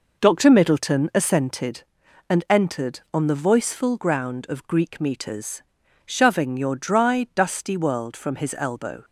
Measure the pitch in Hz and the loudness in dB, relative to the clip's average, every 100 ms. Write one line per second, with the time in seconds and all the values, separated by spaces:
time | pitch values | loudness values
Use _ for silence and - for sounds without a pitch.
0 | _ _ 208 170 285 233 170 151 - 143 | _ _ 4 6 8 8 6 2 0 0
1 | 156 - - 170 131 - 123 113 _ _ | 0 -2 0 0 0 -6 -8 -10 _ _
2 | _ _ _ 175 - 208 185 - 127 - | _ _ _ -2 2 2 2 -4 -8 -8
3 | _ 160 151 143 170 233 - - 254 240 | _ -2 -2 0 2 2 0 -4 -4 -2
4 | 175 143 127 127 - 135 - 170 165 - | -2 -2 -4 -8 -8 -12 -2 -2 -2 -4
5 | 147 123 - 107 - - _ _ _ _ | -4 -4 -8 -10 -10 -14 _ _ _ _
6 | - - 254 180 131 127 135 135 - 214 | -12 2 2 2 -4 -2 -4 -4 0 0
7 | 233 254 240 - 185 - - 190 156 123 | 2 -2 -4 -2 -2 -2 -6 -2 -2 -2
8 | 117 - 147 131 147 - 139 120 110 62 | -6 -8 -8 -6 -6 -6 -6 -6 -10 -12
9 | - | -16